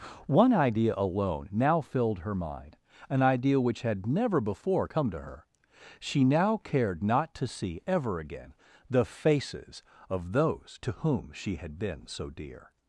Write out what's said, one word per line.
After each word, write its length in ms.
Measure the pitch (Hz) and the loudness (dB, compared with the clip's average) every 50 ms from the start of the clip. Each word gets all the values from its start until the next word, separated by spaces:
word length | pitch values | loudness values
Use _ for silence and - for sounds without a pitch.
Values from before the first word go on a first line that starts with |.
| - - - - - | -16 -18 -18 -14 -4
One 260 | - 135 156 226 262 240 | 4 6 6 8 8 6
idea 400 | 180 143 123 107 110 113 110 - | 6 4 4 4 4 2 2 2
alone 520 | 98 101 92 85 101 101 95 82 71 73 82 | 2 0 0 0 0 0 0 -2 -4 -6 -4
now 300 | 90 107 127 147 165 165 | 0 2 2 4 2 2
filled 380 | 139 - - 131 120 113 107 87 | 0 -2 -2 0 0 0 -2 -2
her 160 | 80 107 101 | -4 -6 -4
mind, 420 | 92 85 78 71 65 69 - - _ _ _ _ - - _ | -4 -4 -6 -8 -10 -12 -18 -20 _ _ _ _ -20 -8 _
an 120 | 135 131 | 0 4
idea 380 | 131 131 131 123 123 139 139 135 | 4 4 4 4 2 2 4 4
which 220 | 123 120 117 - | 2 2 -2 0
had 240 | - 117 107 98 95 | -2 -2 -2 -2 -2
never 360 | 113 139 196 247 247 185 147 | 0 0 0 0 2 0 0
before 460 | 110 107 - - - 190 190 156 98 | 0 0 -4 -4 -2 0 0 0 0
come 260 | 82 - 165 147 113 | 0 -2 -2 -2 0
to 80 | 87 76 | -2 -6
her. 280 | 69 - - - - _ _ _ _ _ _ - - - - _ | -10 -12 -14 -16 -18 _ _ _ _ _ _ -20 -20 -20 -20 _
She 260 | - - - 147 127 | -12 -2 2 4 4
now 320 | 131 139 160 185 214 226 | 6 6 4 4 2 0
cared 480 | 208 _ - - 135 120 101 90 80 | -2 _ -2 0 0 2 0 0 -2
not 320 | 98 104 113 135 160 - _ | 0 2 2 2 0 -2 _
to 120 | - 139 | -6 -6
see 360 | 120 - - 117 92 82 85 _ | -6 -4 -6 -6 -6 -6 -6 _
ever 320 | - 185 180 135 113 92 82 | -2 -2 0 0 -2 -4 -4
again 360 | 78 73 - 65 62 62 - _ _ - - - _ _ | -6 -8 -10 -12 -12 -16 -20 _ _ -20 -20 -20 _ _
the 160 | 117 127 113 | 0 0 0
faces 760 | - - - - 156 151 139 - - - 71 - - - - _ _ - - - _ | 0 -4 0 2 4 4 4 0 -4 -10 -12 -14 -14 -20 -20 _ _ -20 -20 -8 _
of 240 | 95 92 87 90 | -4 -4 -4 -2
those 460 | 98 135 160 151 - - - - - - | 0 2 2 2 0 -4 -8 -20 -20 -8
to 100 | - 123 | -8 -8
whom 400 | 110 - - 160 139 92 - 73 | -6 -2 0 0 0 0 -4 -10
she 240 | 73 - - 104 92 | -14 -8 -6 -6 -6
had 220 | 80 90 80 76 85 | -6 -8 -12 -8 -6
been 300 | 110 101 80 65 - | -6 -6 -6 -8 -12
so 220 | - - - 78 73 | -14 -10 -10 -8 -10
dear. 420 | 73 - 78 69 - - - - _ _ _ | -8 -12 -12 -12 -14 -18 -20 -20 _ _ _